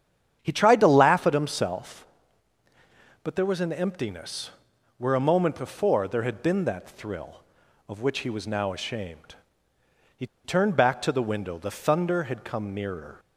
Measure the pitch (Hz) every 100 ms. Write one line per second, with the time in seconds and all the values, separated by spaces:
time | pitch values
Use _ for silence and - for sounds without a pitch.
0 | _ _ _ _ - - 208 233 202 139
1 | 139 180 175 147 147 - 95 92 - -
2 | - _ _ _ _ _ _ _ _ _
3 | - _ 160 - 190 180 175 151 185 185
4 | 113 87 - - - - _ _ _ _
5 | 123 131 143 180 170 - 127 - 208 120
6 | 95 120 120 107 165 196 151 90 - -
7 | 110 87 67 - _ _ _ _ - 104
8 | 131 - 131 107 101 104 101 92 - 117
9 | 92 78 - - _ _ _ _ _ _
10 | _ _ 127 _ - 180 208 143 123 135
11 | - 131 110 107 92 85 101 - - 156
12 | 175 175 143 120 - 113 104 98 101 90
13 | 73 - _